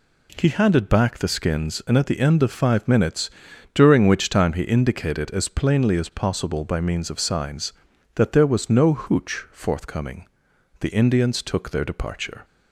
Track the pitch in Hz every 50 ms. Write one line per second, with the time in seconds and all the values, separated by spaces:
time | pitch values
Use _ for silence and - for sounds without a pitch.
0 | _ _ _ _ _ _ - - - 165 - - 208 220 170 135 104 - - 104
1 | 120 113 - - - 90 - - - 90 78 76 78 78 - - - - 117 131
2 | 143 - 82 73 123 147 160 160 139 117 - - 143 127 117 104 - - 123 117
3 | 87 80 - - - - - - - - - - - _ _ - 143 147 147 127
4 | 104 95 98 95 - - - 101 90 85 78 90 - - 113 123 127 123 - -
5 | - 80 73 - 76 - - 98 - - _ - 143 139 143 139 131 110 92 85
6 | 82 - _ - - 98 90 - - 87 80 76 76 78 90 82 85 87 87 85
7 | 80 - 78 - - - 95 82 71 71 71 80 - - _ _ _ _ _ _
8 | _ _ _ - 113 - - 147 151 143 127 104 - - 110 120 151 165 151 -
9 | - - - - - - - - - _ _ - - - 76 71 - - - 80
10 | 73 65 - - - _ _ _ _ _ _ _ _ _ _ _ - - - 104
11 | 117 123 127 123 123 123 120 - - - - 92 - - - 69 71 - - -
12 | - 55 - - - - - - - _ _ _ _ _